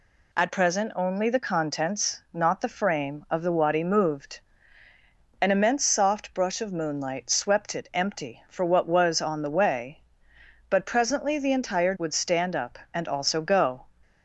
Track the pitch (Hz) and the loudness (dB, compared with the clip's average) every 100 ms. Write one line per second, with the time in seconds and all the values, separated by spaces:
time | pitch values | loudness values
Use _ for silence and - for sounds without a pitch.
0 | _ _ _ - 175 - 180 180 220 - | _ _ _ -2 0 2 2 2 -4 -2
1 | 185 190 220 254 - 175 156 - 160 208 | -2 0 0 0 0 -2 0 -2 -2 -2
2 | - - _ 127 165 190 240 - 202 156 | -4 -6 _ 0 0 0 -4 -2 0 0
3 | 139 147 - 160 175 170 151 156 175 208 | -4 -8 -4 -2 0 2 2 2 2 2
4 | 180 143 - - _ _ _ - - _ | 2 -2 -10 -18 _ _ _ -20 -20 _
5 | _ _ _ _ 190 196 214 285 - - | _ _ _ _ 2 4 2 2 0 2
6 | 196 208 - - 185 - 214 175 156 143 | 2 2 -4 -2 -2 -2 -6 -4 -4 -4
7 | 135 135 - - - 202 - 147 - 175 | -6 -8 -2 -2 2 0 0 -10 -4 -2
8 | 196 - 135 - _ - 175 180 151 175 | -2 -4 -12 -14 _ -4 2 2 4 4
9 | 175 160 151 156 147 160 196 127 123 - | 4 2 -2 -4 -2 2 2 0 -6 -16
10 | _ _ _ - - - _ 190 - 240 | _ _ _ -20 -20 -20 _ -2 2 0
11 | 233 269 277 302 269 262 247 185 180 190 | 2 0 -2 0 0 0 0 0 2 0
12 | 165 - - 170 180 165 120 - - 170 | -4 -4 0 0 0 -4 -6 -10 -8 -8
13 | - 139 139 160 156 196 143 127 - _ | -4 -4 -2 -2 2 2 2 -2 -16 _
14 | _ _ | _ _